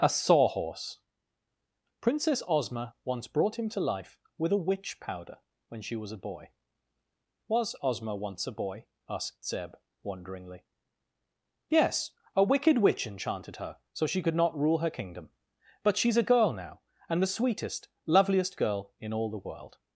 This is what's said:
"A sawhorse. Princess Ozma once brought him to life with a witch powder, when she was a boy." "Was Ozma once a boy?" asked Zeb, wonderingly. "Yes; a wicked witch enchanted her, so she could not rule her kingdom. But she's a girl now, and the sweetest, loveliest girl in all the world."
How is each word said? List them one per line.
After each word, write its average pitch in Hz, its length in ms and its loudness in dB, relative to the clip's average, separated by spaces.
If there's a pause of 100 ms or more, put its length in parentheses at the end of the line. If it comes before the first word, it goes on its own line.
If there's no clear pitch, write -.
"A 143 60 6
sawhorse. - 880 2 (1040)
Princess 294 460 0
Ozma 123 480 -2 (100)
once 127 220 -4
brought 196 320 0
him 226 100 -2
to 214 100 -4
life 104 380 -4 (180)
with 165 160 0
a 202 60 4
witch 190 420 -2
powder, - 420 -8 (260)
when 113 160 -10
she 120 120 -4
was 107 160 -6
a 107 60 -8
boy." 95 320 -8 (960)
"Was 226 360 0
Ozma 113 320 0
once 98 320 -6
a 120 40 -4
boy?" 104 360 -6 (200)
asked - 400 -8
Zeb, 90 280 -6 (260)
wonderingly. 92 640 -10 (1040)
"Yes; - 460 2 (200)
a 196 60 4
wicked 254 380 6
witch 196 260 4
enchanted 101 520 -6
her, 82 200 -8 (160)
so 156 140 0
she 180 160 -2
could 165 100 0
not 165 240 2
rule 156 220 2
her 165 100 0
kingdom. 90 440 -10 (500)
But 202 140 4
she's 233 200 2
a 233 60 4
girl 233 280 4
now, 90 300 -10 (260)
and 175 140 2
the 190 60 2
sweetest, - 640 -4 (180)
loveliest 185 500 4
girl 104 400 -2
in 107 160 -6
all 110 160 -2
the 104 80 -6
world." 76 400 -10 (180)